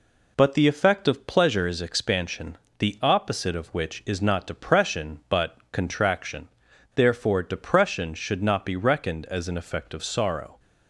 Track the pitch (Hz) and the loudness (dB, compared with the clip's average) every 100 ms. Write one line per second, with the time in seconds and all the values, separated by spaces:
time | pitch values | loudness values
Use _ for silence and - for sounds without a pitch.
0 | _ _ _ - 139 156 147 143 190 202 | _ _ _ 4 4 6 2 4 2 4
1 | - 127 - - 175 107 87 85 85 - | 0 0 0 4 4 2 -2 -2 -6 -6
2 | - 95 85 - 80 80 _ _ 104 - | -2 -2 -2 -8 -12 -14 _ _ -2 0
3 | 135 196 - - 92 85 80 87 80 - | 0 0 0 -4 -4 -4 -4 -4 -4 -6
4 | - 98 104 95 - 85 - 180 196 87 | -6 -2 0 0 -4 -14 2 2 2 -6
5 | 78 78 _ 92 80 _ _ - 87 - | -8 -12 _ 0 0 _ _ -4 -4 0
6 | 101 90 - 76 78 _ _ _ _ - | 0 0 -8 -14 -16 _ _ _ _ 4
7 | 123 120 110 95 87 92 - 180 196 - | 4 4 0 0 -2 -8 2 2 2 -2
8 | 82 82 - 95 107 98 - 92 117 147 | -6 -8 -6 -2 0 0 -2 -2 0 0
9 | 95 80 78 90 87 85 - 82 - 80 | -2 -6 -6 -6 -4 -6 -6 -8 -8 -10
10 | - - 104 78 - - _ _ | -6 -2 -2 -2 -8 -20 _ _